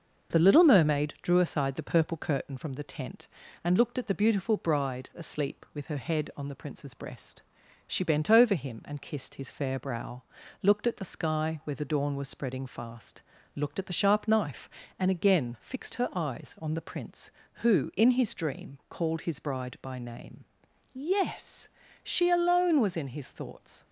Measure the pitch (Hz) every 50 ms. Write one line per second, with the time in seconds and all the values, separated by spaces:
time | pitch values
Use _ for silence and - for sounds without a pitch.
0 | _ _ _ _ _ _ - 160 165 190 202 311 359 302 240 180 156 151 147 143
1 | 151 147 - - - - 175 180 180 - - 156 139 139 135 - 151 - - 165
2 | 160 - 165 - - - 147 139 - - 139 123 - 147 131 135 147 - - -
3 | 131 - - - - _ _ - - - - - - 175 180 185 240 - _ -
4 | 247 - 185 - 208 226 214 196 - - 220 190 - 170 156 143 139 135 127 127
5 | 131 - _ - 160 - - - 147 135 - _ - _ _ 151 139 - 151 139
6 | - - 165 156 156 - - - 139 143 139 - - 143 131 - - - - _
7 | - - 127 - - - - - _ _ _ _ _ _ _ _ _ _ - -
8 | 180 - 151 151 151 - 220 226 247 220 202 139 120 135 110 113 - - 147 143
9 | - - - 135 - - - - 135 - - - 147 131 131 131 - 139 120 117
10 | 123 120 120 123 _ _ - - - - - _ - 190 208 - - 240 - -
11 | 185 - - _ - 156 156 156 156 160 160 156 _ - 139 117 151 131 156 143
12 | 143 147 143 139 139 - - - 147 127 127 131 135 123 - - 120 117 117 117
13 | - - - - _ _ _ - _ _ _ 143 143 143 _ - 185 - 175 -
14 | - 196 208 208 - - 214 220 165 151 127 - - - - - - - _ -
15 | 185 185 190 165 - 196 190 160 123 120 120 - - - - - - - - -
16 | 247 - 311 185 160 143 117 - - - - - 160 151 156 165 - - - 147
17 | 117 - - - - - _ _ - _ _ - - 233 220 156 123 - _ -
18 | 220 254 240 254 247 - - - 170 147 127 - - 131 139 - _ _ - -
19 | 175 160 165 156 - 170 143 - - 147 135 131 127 127 - - - 135 131 127
20 | 120 120 117 123 - - - - - _ _ _ _ _ _ _ _ _ _ 254
21 | 277 330 381 415 359 180 - - - - - - - - _ _ - - - _
22 | _ - - - 349 349 349 349 339 349 349 359 359 359 330 285 226 190 - 170
23 | 139 135 120 151 135 - _ - 143 120 - - _ - - - - _